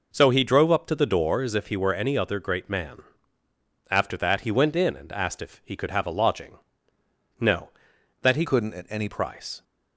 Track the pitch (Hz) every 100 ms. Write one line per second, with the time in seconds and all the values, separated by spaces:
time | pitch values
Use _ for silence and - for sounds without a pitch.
0 | _ - 139 131 127 131 160 165 - 151
1 | 135 92 80 107 131 104 - 101 95 90
2 | 120 135 92 101 92 92 - 95 82 -
3 | - _ _ _ _ _ _ _ _ 98
4 | - 92 90 98 113 104 151 165 180 71
5 | 71 101 90 - - - - 98 87 98
6 | 92 85 110 - 80 - _ _ _ _
7 | _ _ _ _ 110 85 - _ _ _
8 | _ _ 131 127 170 131 107 90 - 107
9 | 104 - 76 - - - _ _ _